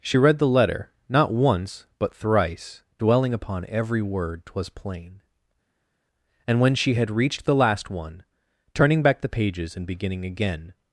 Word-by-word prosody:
She 135 Hz, -, 0 dB
read 150 Hz, +3 st, +6 dB
the 150 Hz, -2 st, +3 dB
letter, 125 Hz, -5 st, +2 dB, 0.2 s
not 145 Hz, -2 st, +3 dB
once, 115 Hz, -7 st, 0 dB
but -, -, -3 dB
thrice, 105 Hz, -6 st, -1 dB
dwelling 120 Hz, +3 st, +3 dB
upon 95 Hz, -5 st, -7 dB
every 115 Hz, 0 st, -2 dB
word, 90 Hz, -4 st, -6 dB
'twas 95 Hz, -1 st, -8 dB
plain; 95 Hz, 0 st, -13 dB, 1.3 s
and 120 Hz, 0 st, +2 dB
when 130 Hz, +2 st, +5 dB
she 130 Hz, -1 st, +1 dB
had 115 Hz, -2 st, 0 dB
reached 120 Hz, +6 st, -1 dB
the 145 Hz, -3 st, +3 dB
last 110 Hz, -7 st, +2 dB
one, 85 Hz, 0 st, -11 dB, 0.5 s
turning 155 Hz, +2 st, +4 dB
back 140 Hz, -4 st, +4 dB
the 135 Hz, -, -4 dB
pages 90 Hz, -7 st, -4 dB
and 90 Hz, -, -8 dB
beginning 95 Hz, 0 st, -6 dB
again. 90 Hz, -2 st, -5 dB
105 Hz, 160 wpm, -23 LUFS, 90-125 Hz, 1.3 s, read